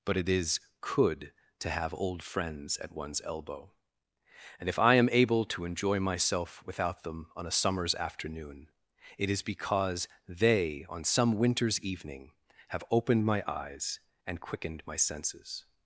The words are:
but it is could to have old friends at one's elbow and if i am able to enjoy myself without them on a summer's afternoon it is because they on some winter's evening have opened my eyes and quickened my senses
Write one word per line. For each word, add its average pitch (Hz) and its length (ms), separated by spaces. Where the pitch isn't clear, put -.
but 98 120
it 90 100
is 92 320
could 80 500
to 85 100
have 80 240
old 92 300
friends 76 540
at - 140
one's 73 300
elbow 78 500
and 87 80
if 90 120
i 117 160
am 123 160
able 117 340
to 87 200
enjoy 98 340
myself 95 680
without 87 380
them 80 320
on 85 100
a 82 60
summer's 92 440
afternoon 78 720
it 101 120
is 98 120
because 95 680
they 90 640
on 82 140
some 117 340
winter's 120 440
evening 73 500
have 87 200
opened 113 360
my 107 220
eyes 71 520
and 90 160
quickened - 440
my 78 100
senses - 720